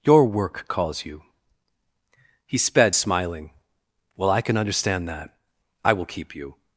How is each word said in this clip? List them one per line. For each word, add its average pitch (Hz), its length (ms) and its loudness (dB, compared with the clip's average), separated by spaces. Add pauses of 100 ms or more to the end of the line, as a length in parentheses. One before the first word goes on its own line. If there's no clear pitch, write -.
"Your 147 220 8
work 101 420 -4
calls 80 380 -4
you?" 76 180 -16 (1200)
he - 120 -4
sped 113 400 2
smiling. 87 560 -2 (640)
"Well, 95 140 0
I 107 120 2
can 113 140 0
understand 98 520 -2
that. 76 280 -12 (480)
I 110 100 4
will 90 120 -4
keep - 300 -14
you. 69 220 -14 (200)